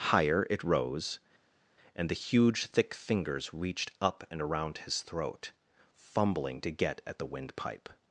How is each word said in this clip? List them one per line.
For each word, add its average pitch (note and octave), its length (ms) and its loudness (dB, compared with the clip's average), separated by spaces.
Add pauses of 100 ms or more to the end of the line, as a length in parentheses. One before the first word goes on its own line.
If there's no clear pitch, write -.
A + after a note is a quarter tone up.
Higher E2 400 4
it - 140 -2
rose, D2 560 0 (760)
and E2+ 140 -2
the - 60 0
huge, A#2+ 500 4
thick - 300 0
fingers D2+ 580 -2
reached F2+ 380 -4 (100)
up - 280 0
and D#2+ 120 -6
around D#2 360 -2
his - 240 -6
throat, - 500 -6 (420)
fumbling D2+ 680 0
to E2+ 100 -2
get D#2 340 0
at - 140 -12
the - 60 -4
windpipe. C2 640 -10 (220)